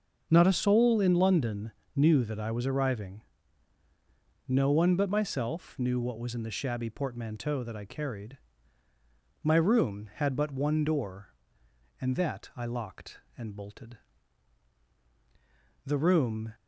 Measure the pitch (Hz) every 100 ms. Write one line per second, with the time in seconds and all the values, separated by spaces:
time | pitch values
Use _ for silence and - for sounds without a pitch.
0 | _ _ _ 165 175 185 208 214 240 226
1 | 190 175 190 185 117 101 110 _ _ 139
2 | 151 147 107 104 107 117 127 135 135 117
3 | 95 104 _ _ _ _ _ _ _ _
4 | _ _ _ _ - 131 139 147 175 175
5 | 196 208 208 - 117 165 - - 123 123
6 | 120 117 120 120 113 - 131 120 117 -
7 | 135 120 113 107 151 143 117 107 104 -
8 | 147 104 107 139 _ _ _ _ _ _
9 | _ _ _ _ 151 160 165 240 135 101
10 | 107 - 143 131 147 131 147 156 151 156
11 | 101 95 98 _ _ _ _ _ _ _
12 | 131 131 165 98 - - 120 120 104 -
13 | - - _ - 113 101 101 - 117 120
14 | _ _ _ _ _ _ _ _ _ _
15 | _ _ _ _ _ _ _ _ 131 143
16 | 165 180 123 110 110 -